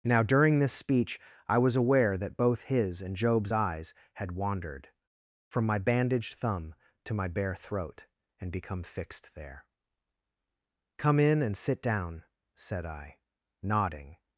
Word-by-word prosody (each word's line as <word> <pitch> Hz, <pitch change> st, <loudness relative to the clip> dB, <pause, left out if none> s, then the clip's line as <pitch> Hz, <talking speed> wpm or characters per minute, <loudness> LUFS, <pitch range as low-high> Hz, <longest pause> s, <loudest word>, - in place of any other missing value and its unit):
Now, 120 Hz, -1 st, +5 dB
during 145 Hz, +6 st, +6 dB
this 140 Hz, -4 st, +3 dB
speech, 125 Hz, -4 st, 0 dB, 0.3 s
I -, -, +3 dB
was 125 Hz, +1 st, +4 dB
aware 125 Hz, -5 st, +4 dB
that 100 Hz, +1 st, -7 dB
both 120 Hz, -1 st, +2 dB
his 100 Hz, -9 st, -1 dB
and 95 Hz, 0 st, -7 dB
Job's 115 Hz, 0 st, +1 dB
eyes 95 Hz, -8 st, -1 dB, 0.2 s
had 95 Hz, -3 st, -8 dB
wandered 90 Hz, -8 st, -5 dB, 0.6 s
from 120 Hz, -, 0 dB
my 105 Hz, -1 st, +1 dB
bandaged 125 Hz, +3 st, +1 dB
thumb 90 Hz, -9 st, -4 dB, 0.3 s
to -, -, -5 dB
my 95 Hz, -3 st, -2 dB
bare 95 Hz, +1 st, -3 dB
throat, -, -, -8 dB, 0.4 s
and 90 Hz, -, -8 dB
become 90 Hz, 0 st, -7 dB
fixed 85 Hz, -, -10 dB
there. -, -, -15 dB, 1.3 s
"Come 150 Hz, 0 st, +4 dB
in 150 Hz, +1 st, +5 dB
and 105 Hz, -8 st, -1 dB
sit 135 Hz, +4 st, 0 dB
down," 90 Hz, -9 st, -3 dB, 0.3 s
said 85 Hz, -, -6 dB
I, 75 Hz, -3 st, -12 dB, 0.4 s
nodding 90 Hz, -7 st, -2 dB
105 Hz, 145 wpm, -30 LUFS, 90-120 Hz, 1.3 s, during